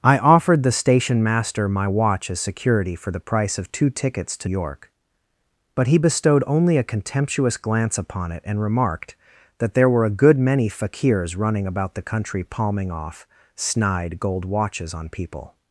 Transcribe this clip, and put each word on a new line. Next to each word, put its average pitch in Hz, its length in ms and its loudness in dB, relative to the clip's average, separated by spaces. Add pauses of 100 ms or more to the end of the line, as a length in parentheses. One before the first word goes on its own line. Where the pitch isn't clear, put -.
I 135 140 6
offered 160 460 6
the 127 80 4
station 127 500 2
master 110 480 0
my 98 180 0
watch 98 440 0
as 87 80 -6
security 98 560 0
for - 160 -8
the 90 80 -6
price 107 400 -2
of 92 120 -10
two 143 200 0
tickets - 460 -4
to - 120 -6
York, 90 480 -6 (840)
but 127 140 0
he 165 100 4
bestowed 151 480 4
only 160 320 2
a 123 60 0
contemptuous 131 760 -2
glance 110 400 -2
upon 87 320 -6
it 82 160 -10
and 104 160 -2
remarked 107 540 -2 (420)
that 110 160 -2
there 127 160 4
were 117 160 2
a 104 100 -2
good 143 220 6
many 127 320 2
fakirs 98 680 -2
running 104 300 -2
about 92 300 -6
the 95 60 -6
country 101 420 -6
palming 101 480 -4
off 78 340 -10 (300)
"snide" 90 640 -2
gold 92 260 -4
watches 98 480 -4
on 80 160 -10
people. - 460 -12 (140)